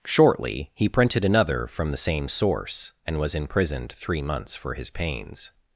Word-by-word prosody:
Shortly - - +4
he 105 - 0
printed 125 -4 +3
another 100 - +2
from 80 -3 -4
the 70 - -5
same 75 -5 +1
source - - +2
and 80 -2 -4
was 75 +1 +1
imprisoned 75 -4 -2
three 85 -4 -5
months 70 0 -3
for - - -7
his - - -5
pains. 80 -6 -4
80 Hz, 165 wpm, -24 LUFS, 75-95 Hz, -, Shortly